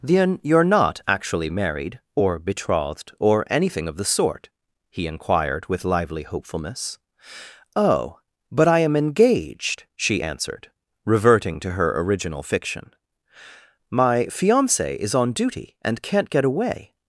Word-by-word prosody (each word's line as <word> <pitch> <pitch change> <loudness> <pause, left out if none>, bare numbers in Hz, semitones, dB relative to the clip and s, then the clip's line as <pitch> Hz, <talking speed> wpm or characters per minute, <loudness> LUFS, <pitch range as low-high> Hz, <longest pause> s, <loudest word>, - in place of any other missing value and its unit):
"Then 185 +1 +3
you're 165 +3 +5
not 205 +4 +3
actually 80 -2 -1
married 85 -6 -4 0.2
or 90 -4 +1
betrothed 95 +5 -4
or 105 0 +3
anything 185 - 0
of 80 - -9
the - - -5
sort?" - - +1 0.4
he 90 -3 -6
inquired 80 0 -2
with 90 -1 -4
lively 85 -4 -2
hopefulness. - - -8 0.8
"Oh, - - +1 0.3
but 160 - +4
I 165 0 +6
am 155 -2 +2
engaged," 200 +11 +2
she - - 0
answered, - - -6 0.3
reverting 110 -7 +4
to 95 - -6
her 95 - 0
original 85 -5 -2
fiction. - - -5 1.0
"My 120 0 +3
fiancé 225 - +2
is 105 +6 -4
on 125 -2 +2
duty 240 - -4
and 110 +1 -3
can't 200 0 0
get 140 -3 +2
away. 130 - -2
110 Hz, 135 wpm, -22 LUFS, -, 1.0 s, I